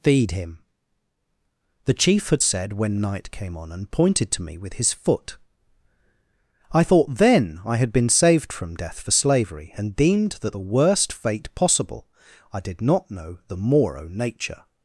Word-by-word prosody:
"Feed 135 Hz, -, +3 dB
him" 85 Hz, -2 st, -10 dB, 1.2 s
the -, -, +2 dB
chief 195 Hz, +3 st, +2 dB
had 155 Hz, -, +3 dB
said, 95 Hz, +1 st, +1 dB
when 105 Hz, -1 st, -3 dB
night 100 Hz, -2 st, -6 dB
came 90 Hz, -5 st, -11 dB
on, 80 Hz, 0 st, -14 dB
and 95 Hz, +4 st, -12 dB
pointed 180 Hz, +4 st, +1 dB
to -, -, 0 dB
me 85 Hz, +1 st, -13 dB
with 95 Hz, +1 st, -14 dB
his 120 Hz, -, +2 dB
foot. -, -, -3 dB, 1.3 s
I 160 Hz, +1 st, +4 dB
thought 160 Hz, -7 st, +3 dB
then 125 Hz, -, +3 dB
I 115 Hz, +1 st, -2 dB
had 125 Hz, -1 st, 0 dB
been 120 Hz, +1 st, +1 dB
saved 165 Hz, +5 st, +5 dB
from 85 Hz, -2 st, -10 dB
death 80 Hz, -1 st, -11 dB
for -, -, -11 dB
slavery, 100 Hz, -, +1 dB
and 105 Hz, -1 st, -7 dB
deemed 200 Hz, +7 st, +2 dB
that 105 Hz, -1 st, -6 dB
the 100 Hz, -, -10 dB
worst 140 Hz, -, +2 dB
fate 110 Hz, -2 st, -6 dB
possible, 180 Hz, -1 st, 0 dB, 0.4 s
I -, -, -7 dB
did 95 Hz, -3 st, -12 dB
not 175 Hz, +9 st, 0 dB
know 90 Hz, -3 st, -14 dB
the 100 Hz, -, -10 dB
Moro 100 Hz, -, 0 dB
nature. 115 Hz, +6 st, -7 dB
110 Hz, 170 wpm, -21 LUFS, 90-150 Hz, 1.3 s, saved